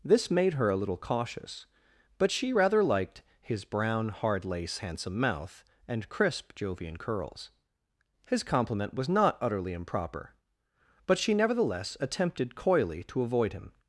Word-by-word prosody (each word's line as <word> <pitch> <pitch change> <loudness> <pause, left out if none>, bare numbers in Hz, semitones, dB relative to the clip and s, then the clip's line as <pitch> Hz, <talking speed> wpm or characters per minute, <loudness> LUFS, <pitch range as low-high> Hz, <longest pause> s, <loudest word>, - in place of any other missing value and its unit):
This 230 -3 +5
made 180 +1 +4
her 115 -6 +3
a 95 - +3
little 95 -2 -2
cautious; 120 +5 -5 0.5
but 195 0 +4
she 260 +6 0
rather 210 -1 +6
liked 95 - 0 0.2
his 105 -4 -5
brown, 110 +1 -1
hard 105 -2 -1
lace, 85 -2 -4
handsome - - -6
mouth, - - -1 0.2
and 110 -4 -5
crisp - - 0
Jovian 90 -4 -7
curls. - - -6 0.8
His 250 -3 +1
compliment 115 -6 0
was 130 +1 -2
not 200 +2 +5
utterly 100 -7 -1
improper; 85 0 -6 0.7
but 185 0 +5
she 215 +3 +3
nevertheless 220 - +1
attempted 135 -2 -1
coyly 85 - +2
to 130 - -3
avoid 120 -4 +1
him. - - -13
120 Hz, 145 wpm, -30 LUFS, -, 0.8 s, rather